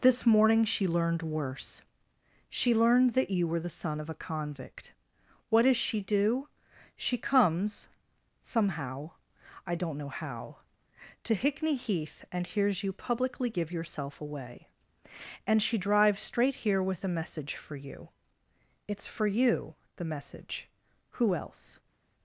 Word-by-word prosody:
This 255 -1 +5
morning 225 0 +7
she 210 -3 +2
learned 170 -1 +1
worse. 155 -5 -4 0.7
She 245 - +2
learned 240 +2 +5
that 260 -4 +2
you 180 -3 +1
were 170 +1 0
the 175 +2 -4
son 155 -2 -3
of 155 +1 -7
a 160 - -5
convict. 150 -4 -7 0.6
What 225 +1 +6
does 255 0 +5
she 220 -2 +1
do? 215 +7 +1 0.5
She 245 - 0
comes 210 -6 +3 0.5
somehow 155 - -2 0.6
I 175 - 0
don't 165 -4 -3
know 145 -1 -5
how - - -7 0.7
to 225 - +2
Hickney 285 - 0
Heath 180 -11 -4
and 180 -1 -2
hears 200 -2 +1
you 195 -2 -1
publicly 245 +4 -2
give 175 -6 -3
yourself 155 -4 -5
away 140 -5 -8 0.8
and 220 0 +4
she 225 +2 +2
drives 210 +1 +4
straight 255 +3 +2
here 200 -3 +3
with 190 -2 -2
a 190 - -1
message 160 -4 -4
for 150 - -9
you. 140 0 -11 0.8
It's 205 -1 -4
for 215 -2 -1
you, 235 +4 +2 0.2
the 175 - -4
message. 155 -3 -6 0.4
Who 225 -7 +2
else?" - - -9
195 Hz, 145 wpm, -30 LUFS, 160-230 Hz, 0.8 s, morning